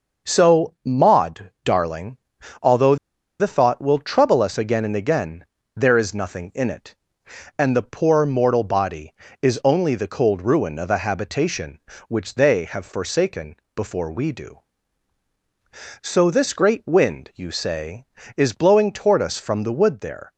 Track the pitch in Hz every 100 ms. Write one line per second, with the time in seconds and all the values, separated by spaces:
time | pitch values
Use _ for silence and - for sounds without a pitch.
0 | _ _ - - 170 165 160 _ 131 127
1 | 180 175 82 80 98 _ - 92 85 80
2 | 98 131 _ _ - - 127 123 135 143
3 | _ _ _ _ 196 - 123 123 139 143
4 | - - 277 151 98 - 110 113 110 104
5 | 107 156 85 85 _ _ _ - 131 117
6 | 101 104 92 92 87 139 123 82 - _
7 | _ _ _ - - - 135 123 110 -
8 | 160 156 151 127 123 120 104 98 95 82
9 | 78 _ - _ 131 113 135 165 170 113
10 | 104 - 117 98 95 151 92 76 90 101
11 | 104 92 101 - 165 - 78 71 _ -
12 | _ 110 - - 143 101 82 110 - 101
13 | 90 - 190 90 78 - _ - 101 92
14 | 80 80 156 120 - - _ _ _ _
15 | _ _ _ _ _ _ _ - - -
16 | - 190 175 196 285 - 190 226 - 175
17 | 123 69 - - 87 - - 80 78 104
18 | _ _ - - 139 98 175 208 208 -
19 | 208 185 90 - - 104 107 123 214 120
20 | 87 64 -